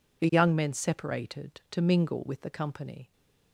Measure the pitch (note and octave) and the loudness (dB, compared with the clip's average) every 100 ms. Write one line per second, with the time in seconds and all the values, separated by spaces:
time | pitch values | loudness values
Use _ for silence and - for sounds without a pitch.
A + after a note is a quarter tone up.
0 | _ _ E3 E3 E3+ D#3+ D3+ C#3 - D#3+ | _ _ 4 6 6 4 0 -2 -4 -4
1 | D3 B2+ B2 - C#3 - _ - E3+ F3 | -4 -6 -6 -12 -14 -16 _ 0 4 4
2 | D#3+ B2 B2+ C3+ - - D3+ - C3 B2 | 4 -2 -4 -8 -10 -6 -6 -6 -12 -12
3 | B2+ _ _ _ _ | -18 _ _ _ _